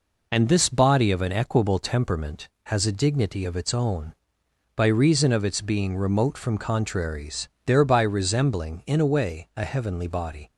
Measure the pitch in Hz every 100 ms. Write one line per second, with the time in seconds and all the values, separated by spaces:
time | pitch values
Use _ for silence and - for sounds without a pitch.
0 | _ _ _ 117 117 175 - 120 131 139
1 | 107 92 92 98 127 127 101 95 - 120
2 | 123 85 76 82 - _ - 107 104 101
3 | 143 143 101 101 90 90 - 120 120 87
4 | 80 - _ _ _ _ _ - 110 110
5 | 147 143 143 117 101 - 104 104 95 92
6 | 98 101 131 - - 104 - 110 107 98
7 | 82 76 76 - - _ - 131 139 123
8 | 110 101 92 110 143 95 80 82 - 151
9 | 147 147 101 80 - - 104 135 110 87
10 | 87 90 82 76 71